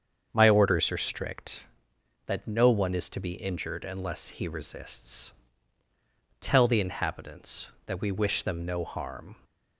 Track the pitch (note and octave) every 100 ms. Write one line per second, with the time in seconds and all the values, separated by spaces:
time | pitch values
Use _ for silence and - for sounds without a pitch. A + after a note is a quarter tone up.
0 | _ _ _ A2 A2 G#2 G2 F2 - F2
1 | - - D#2+ - - - - _ _ _
2 | _ _ - G2 - G#2+ B2 G#2+ F#2 F2+
3 | - - F#2 F2 G2 F2+ D#2+ - - F#2+
4 | F#2 E2 - - F2 D#2+ D2 C2+ C#2 -
5 | - - - - _ _ _ _ _ _
6 | _ _ _ _ - C3+ A#2+ A2+ F#2 -
7 | D#2+ - D2+ D2 - - - _ - F#2+
8 | G#2 G2 G#2 - - E2+ F2 F2+ E2 -
9 | C2+ C2 F2 A2 _ _ _